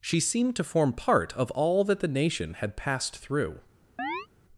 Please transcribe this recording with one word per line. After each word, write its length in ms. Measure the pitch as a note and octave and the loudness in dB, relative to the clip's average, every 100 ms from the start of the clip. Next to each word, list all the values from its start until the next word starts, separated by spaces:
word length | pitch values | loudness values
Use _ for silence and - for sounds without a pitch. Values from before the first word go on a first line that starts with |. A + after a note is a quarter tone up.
She 180 | - E3+ | 0 0
seemed 360 | - A#3 B3 | 2 0 0
to 80 | A#3+ | -2
form 300 | E3 E3 C#3+ | 0 2 2
part 400 | A#2+ - F3 E2 - | 2 4 4 2 -2
of 140 | B2 | -2
all 320 | - D#3 F#3 | 2 2 4
that 160 | G3 G3 | 2 2
the 80 | E3+ | 0
nation 480 | C#3 D#3+ - D#2+ | 2 0 0 -6
had 200 | E2+ G#2+ | -4 -6
passed 400 | - - C3 - | -4 -4 -2 -4
through. 460 | - - C#3+ F2 D#2 - _ _ - G4 G#4+ - _ _ | -8 -4 -2 -2 -6 -18 _ _ -8 -6 -6 -10 _ _